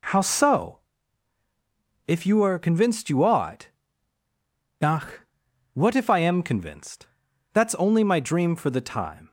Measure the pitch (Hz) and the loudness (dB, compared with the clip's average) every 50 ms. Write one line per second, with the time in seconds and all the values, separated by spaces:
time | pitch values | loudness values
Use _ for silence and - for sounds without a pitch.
0 | - - - 196 185 - - - 285 294 262 - 85 - - _ _ _ _ _ | -6 0 0 0 0 0 0 2 2 2 2 0 -2 -8 -16 _ _ _ _ _
1 | _ _ _ _ _ _ _ _ _ _ _ _ _ _ _ _ _ _ _ _ | _ _ _ _ _ _ _ _ _ _ _ _ _ _ _ _ _ _ _ _
2 | _ - 165 170 - 185 208 214 202 190 185 165 - 165 170 160 - 240 220 - | _ -4 -4 -2 2 2 2 4 4 2 0 0 0 0 2 2 2 0 0 -4
3 | - - 147 127 160 220 226 135 87 78 85 _ - _ _ _ _ _ _ _ | -4 -2 0 2 4 4 2 2 0 -4 -10 _ -20 _ _ _ _ _ _ _
4 | _ _ _ _ _ _ _ _ _ _ _ _ _ _ _ _ - 151 160 151 | _ _ _ _ _ _ _ _ _ _ _ _ _ _ _ _ 0 0 0 -2
5 | - - - - _ _ _ _ _ _ _ _ _ _ _ 123 165 226 214 262 | -6 -10 -18 -20 _ _ _ _ _ _ _ _ _ _ _ 0 0 2 2 2
6 | 240 - 214 175 165 170 180 180 170 - 131 101 85 78 73 73 - - - _ | 2 2 2 2 2 2 0 0 -2 -2 -4 -4 -4 -8 -14 -16 -18 -20 -20 _
7 | - _ _ _ _ _ _ _ _ _ _ 208 226 220 - - 175 202 220 220 | -20 _ _ _ _ _ _ _ _ _ _ 0 0 0 -2 -2 0 2 2 2
8 | 214 202 180 160 127 - 165 175 175 170 170 165 - 147 127 127 123 - - 113 | 2 2 0 0 0 -2 -2 0 0 0 -2 -2 -4 -4 -4 -4 -6 -4 -6 -6
9 | 92 78 76 76 82 _ | -6 -6 -10 -16 -20 _